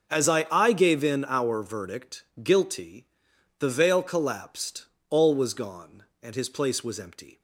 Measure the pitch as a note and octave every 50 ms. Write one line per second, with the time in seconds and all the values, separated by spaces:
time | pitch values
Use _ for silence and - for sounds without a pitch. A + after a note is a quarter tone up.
0 | _ _ D3+ D#3 C#3+ D#3+ E3 D#3 D3+ - D#3+ F3+ G#3 A#3+ A#3 F3 F#3 F3 D#3+ C#3+
1 | C#3+ D3+ C#3+ C#3 C#3 - C3 B2+ B2 A#2 A2+ A2 G#2 F#2 A2 G#2+ F#2+ F#2 G2 B2
2 | - _ - - _ _ _ - A2+ D#3 F#3 G3 F3+ - - - F2 E2 F2+ A#2+
3 | _ _ _ _ _ _ _ _ _ _ _ _ C#3+ C3+ A#2+ C3+ E3 F3+ F#3 F#3
4 | F3+ - F3 E3+ D3+ C3 A2+ G2 F#2 - - - - - - - - _ _ _
5 | _ _ - D#3 D#3+ D#3+ D3 C3+ C3 A2+ G#2 - A#2 G2+ F#2 F2 E2 D#2+ A2+ G#2
6 | - _ _ _ - A#2+ A2 C3 B2 - - - C#3+ C3+ A#2+ - - A#2 G#2 G#2
7 | F#2+ F2+ - - - - - _